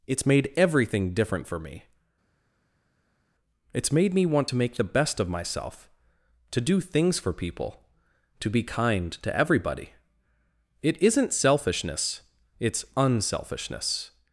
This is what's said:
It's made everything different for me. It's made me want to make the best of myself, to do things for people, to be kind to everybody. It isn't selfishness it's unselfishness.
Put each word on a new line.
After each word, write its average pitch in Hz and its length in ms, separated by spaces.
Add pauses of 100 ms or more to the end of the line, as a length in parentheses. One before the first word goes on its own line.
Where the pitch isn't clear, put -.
It's - 180
made 139 300
everything 120 580
different 98 340
for 85 120
me. 76 240 (1900)
It's 123 200
made 180 200
me 185 140
want 147 220
to 127 80
make 123 180
the 120 100
best 135 360
of 92 80
myself, - 600 (640)
to - 100
do 170 200
things 165 380
for 92 140
people, - 520 (560)
to 110 100
be 113 120
kind 101 500
to - 240
everybody. 120 540 (920)
It 156 200
isn't 226 300
selfishness - 880 (400)
it's 117 240 (120)
unselfishness. - 1160 (200)